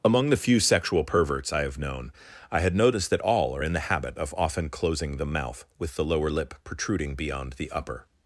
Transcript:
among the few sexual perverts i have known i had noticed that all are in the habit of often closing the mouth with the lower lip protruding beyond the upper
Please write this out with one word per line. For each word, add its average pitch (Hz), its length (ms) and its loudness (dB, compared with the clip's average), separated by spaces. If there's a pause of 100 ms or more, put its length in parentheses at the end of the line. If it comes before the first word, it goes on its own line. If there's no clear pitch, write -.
among 127 280 4
the 117 60 6
few 123 220 4
sexual 90 440 4
perverts 73 500 0
i 76 100 0
have 69 160 -4
known 67 340 -6 (380)
i 87 120 0
had 92 120 2
noticed 110 360 4
that 95 100 2
all 85 360 2
are 69 80 -2
in 80 100 0
the 87 60 0
habit 73 380 -4
of 78 200 -6
often 87 320 0
closing 78 480 -2
the 73 80 -4
mouth 71 400 -6 (140)
with 80 160 -6
the 78 100 -2
lower 78 240 0
lip 76 340 -2
protruding 80 520 -4
beyond 67 380 -6
the - 180 -8
upper - 360 -8 (180)